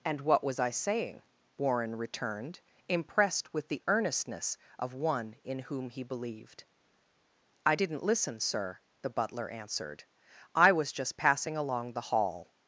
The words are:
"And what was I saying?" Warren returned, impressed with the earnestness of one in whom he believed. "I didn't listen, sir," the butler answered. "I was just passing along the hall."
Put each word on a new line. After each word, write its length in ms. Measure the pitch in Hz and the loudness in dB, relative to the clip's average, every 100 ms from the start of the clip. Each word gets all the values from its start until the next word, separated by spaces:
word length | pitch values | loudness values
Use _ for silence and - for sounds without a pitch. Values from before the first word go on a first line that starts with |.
"And 160 | 165 147 | -2 -2
what 220 | 143 147 | 4 4
was 160 | 139 131 | 4 0
I 100 | 123 | 0
saying?" 540 | - - 226 131 - _ _ _ - | 0 -2 -2 -2 -8 _ _ _ -2
Warren 380 | 139 123 113 | 2 2 0
returned, 640 | 113 117 - 117 104 131 180 _ _ - | -4 -6 -4 -4 -4 -8 -12 _ _ -2
impressed 640 | 175 160 - 202 - - | -2 2 4 4 2 -4
with 140 | 156 - | -6 -4
the 160 | 147 - | -4 0
earnestness 720 | 214 202 - - 90 - - - - | 2 2 -2 -6 -6 -6 -8 -14 -8
of 140 | 127 | -6
one 420 | 127 156 131 110 110 | -2 -2 -2 -4 -12
in 160 | - 131 | -8 -8
whom 300 | 127 139 127 | -6 -6 -6
he 140 | 127 | -8
believed. 600 | 123 127 120 110 113 - - _ _ _ _ _ _ _ _ _ | -8 -6 -6 -8 -14 -20 -20 _ _ _ _ _ _ _ _ _
"I 100 | 151 | 2
didn't 300 | 156 190 151 | 2 0 -2
listen, 360 | 190 226 - 110 | 0 0 -2 -4
sir," 420 | - 110 95 92 _ _ | -4 -2 -4 -8 _ _
the 60 | 135 | -4
butler 400 | 120 113 120 113 | -2 -2 -4 -8
answered. 560 | 113 107 - 76 76 - _ _ - - | -8 -8 -6 -6 -10 -18 _ _ -20 -4
"I 180 | - 180 | 8 8
was 200 | 170 143 | 8 2
just 240 | - 127 - | -2 -6 4
passing 400 | 151 143 160 156 | 4 4 0 -2
along 360 | 143 123 120 | 0 -2 -2
the 100 | 117 - | -6 0
hall." 360 | 117 98 87 - _ | 2 2 -2 -14 _